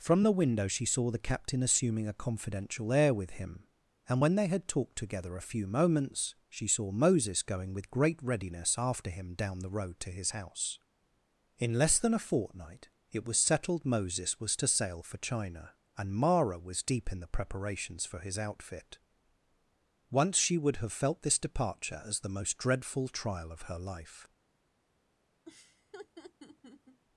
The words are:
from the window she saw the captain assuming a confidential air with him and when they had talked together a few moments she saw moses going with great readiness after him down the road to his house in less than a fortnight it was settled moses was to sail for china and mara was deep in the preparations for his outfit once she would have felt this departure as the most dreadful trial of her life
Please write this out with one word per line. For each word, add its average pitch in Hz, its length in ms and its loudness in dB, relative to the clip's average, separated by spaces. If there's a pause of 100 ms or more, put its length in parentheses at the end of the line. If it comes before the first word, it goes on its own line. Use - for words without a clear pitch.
from 185 240 6
the 220 80 8
window 123 340 4
she 113 200 -2
saw 120 240 2
the 110 180 -2
captain 127 340 0
assuming 113 460 2
a 101 60 -4
confidential 107 760 -4
air 143 220 6
with 101 200 -2
him 85 360 -10 (400)
and 127 140 4
when 156 160 6
they 208 100 4
had 180 220 0
talked - 280 -2
together 92 400 -6
a - 140 -12
few 107 160 -2
moments 143 720 2 (120)
she - 200 -6
saw 98 240 2
moses 120 500 4
going 95 300 -4
with 95 180 -6
great 156 320 2
readiness 95 560 -2
after 123 320 -2
him 90 240 -8
down 95 240 -4
the 92 180 -6
road 92 220 -4
to - 140 -8
his 92 180 -4
house - 520 -6 (800)
in 117 200 2
less 156 200 6
than 233 140 4
a 226 60 4
fortnight 92 720 -4 (200)
it 110 140 -4
was 117 140 -2
settled 165 480 2
moses 95 520 0
was 107 200 -2
to 135 100 0
sail 90 340 0
for - 140 -12
china 92 600 -6 (200)
and 98 180 -4
mara 131 440 4
was 90 320 -6
deep 123 200 0
in 92 120 -4
the 85 60 -12
preparations 98 760 -4
for - 160 -8
his 95 180 -6
outfit 104 600 -8 (1120)
once 151 280 4
she 175 200 2
would 143 180 2
have 110 160 -4
felt 139 300 0
this - 160 2
departure - 680 -4
as 104 160 -4
the 98 160 -6
most 98 220 -4
dreadful 127 500 0
trial 90 420 -6
of 82 220 -10
her 85 60 -6
life 87 500 -12 (3000)